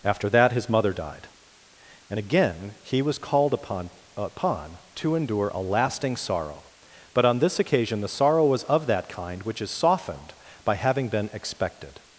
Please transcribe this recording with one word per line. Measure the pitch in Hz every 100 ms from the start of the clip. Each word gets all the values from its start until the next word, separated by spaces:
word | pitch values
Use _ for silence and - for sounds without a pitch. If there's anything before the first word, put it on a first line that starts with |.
After | 101 101 104
that | 117 120
his | 120 -
mother | 110 104
died, | 92 78 - - - - - - - - - -
and | 208
again | 101 170 139 82 101 104
he | - 131
was | 143 139
called | - 143 143
upon | 131 - 98 90 - -
upon | - 104 - 185 98 76 87 -
to | - 156
endure | 165 139 104 101
a | 92
lasting | 92 104 131 - 135
sorrow. | 120 - 90 76 71 - - - - -
But | -
on | 120 120
this | 170 -
occasion | 196 135 113 107
the | 101
sorrow | - 143 160
was | 151 127
of | - 156 143
that | 98 -
kind | - 87 90
which | 101 110
is | 107
softened | - 165 180 - 73 73 - - -
by | -
having | 101 131 131 123
been | 107 104
expected. | 104 - - 90 - 71 67 -